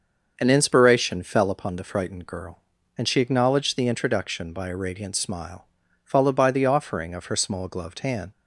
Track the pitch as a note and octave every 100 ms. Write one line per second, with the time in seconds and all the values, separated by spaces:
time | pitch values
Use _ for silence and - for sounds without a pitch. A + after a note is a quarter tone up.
0 | _ _ _ - B2 C#3 - C3+ B2 A#2
1 | - F2+ F2+ A#2 G2 F#2+ G2+ F2+ F2+ G2+
2 | F2+ F#2+ E2+ F2 F2 - _ _ _ -
3 | A#2+ C#3+ A#2+ C3 B2+ C#3 - - B2 A#2
4 | C3 G#2+ - - E2+ F2 F#2 F2+ F#2 F#2
5 | G2 F#2+ - F2+ E2 F#2 _ _ _ _
6 | _ C#3 C#3 C3+ C3 C3 C3 D3 - F2+
7 | E2 F2 - G#2+ - F#2+ F#2 F#2 E2 -
8 | C#3 A#2 F#2 _